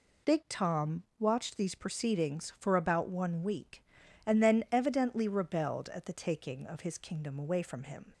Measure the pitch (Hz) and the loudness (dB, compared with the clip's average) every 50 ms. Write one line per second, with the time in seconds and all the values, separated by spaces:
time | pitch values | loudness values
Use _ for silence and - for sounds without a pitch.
0 | _ _ _ _ _ - 302 311 _ _ - - 196 170 165 156 151 151 160 170 | _ _ _ _ _ 4 4 4 _ _ -4 0 0 2 2 2 0 0 -2 -6
1 | - _ _ _ 220 214 226 247 - - - - 202 185 - _ - 180 - - | -8 _ _ _ 2 2 2 2 -2 -6 -4 -4 -4 -4 -4 _ -10 -10 -6 -2
2 | - 233 220 170 160 147 143 160 - - - _ - 202 185 180 165 180 170 170 | 0 0 2 2 2 0 0 -6 -8 -10 -14 _ 0 2 2 2 4 2 0 0
3 | - - 185 180 185 175 170 165 170 208 208 139 - _ - - _ _ _ - | 0 -2 -4 -2 -2 -2 -2 -2 -2 -2 -4 -4 -8 _ -20 -20 _ _ _ -20
4 | - - - - - 214 220 220 220 220 220 226 - _ - 247 247 285 247 269 | -20 -20 -20 -8 0 2 4 6 8 8 6 6 4 _ 2 2 2 2 2 2
5 | 254 240 - 226 226 208 196 202 180 - - 165 151 135 120 131 - - - 175 | 0 2 2 0 0 2 0 0 0 0 0 0 0 0 -2 -4 -6 -8 -10 -10
6 | - - 175 - - 180 160 - - 143 131 135 139 - 165 - - 175 - - | -8 -8 -10 -4 -2 -2 -2 -2 -4 -10 -8 -8 -8 -10 -10 -8 -8 -8 -8 -8
7 | - - 180 156 151 147 135 139 147 147 180 180 170 - - 123 135 143 143 - | -10 -8 -6 -6 -6 -6 -6 -6 -4 -2 -2 -2 -2 -4 -8 -10 -10 -12 -12 -14
8 | - - - _ | -14 -18 -20 _